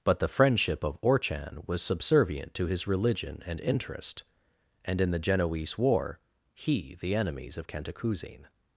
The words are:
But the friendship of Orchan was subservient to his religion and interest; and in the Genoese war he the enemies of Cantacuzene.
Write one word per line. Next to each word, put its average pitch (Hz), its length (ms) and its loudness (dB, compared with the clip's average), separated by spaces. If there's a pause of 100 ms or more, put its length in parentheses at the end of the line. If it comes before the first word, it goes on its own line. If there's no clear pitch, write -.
But 92 160 4
the - 80 0
friendship 120 560 2
of 73 180 -4
Orchan 76 640 0
was 87 140 0
subservient 87 720 2
to 92 100 2
his 90 220 0
religion 95 580 0
and 85 160 -6
interest; - 640 -4 (640)
and 92 160 0
in 90 80 4
the 85 100 0
Genoese 82 580 0
war 110 440 0 (320)
he 90 420 -2
the 92 200 -2
enemies 76 420 -4
of 82 80 -8
Cantacuzene. - 800 -6 (300)